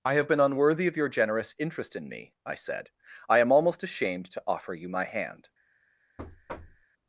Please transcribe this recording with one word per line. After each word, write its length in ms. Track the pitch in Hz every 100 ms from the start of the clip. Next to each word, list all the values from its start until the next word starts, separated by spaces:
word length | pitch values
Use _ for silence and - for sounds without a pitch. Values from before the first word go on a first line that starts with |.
"I 120 | 131
have 160 | 147 147
been 100 | 147
unworthy 480 | 139 135 147 160 180
of 80 |
your 140 | 156 143
generous 480 | 127 107 110 110 -
interest 380 | 156 156 110 98
in 100 | 73
me," 260 | 57 57 _ -
I 80 |
said; 380 | 71 - - - _ _ - -
"I 120 | 117
am 120 | 120
almost 300 | 139 170 170
ashamed 480 | 185 - 104 92 92
to 140 | -
offer 300 | - 90 -
you 120 | 85 87
my 180 | 92
hand." 440 | 92 110 73 - _ _ _ _ _ _ _ - - - _ - - _ _ _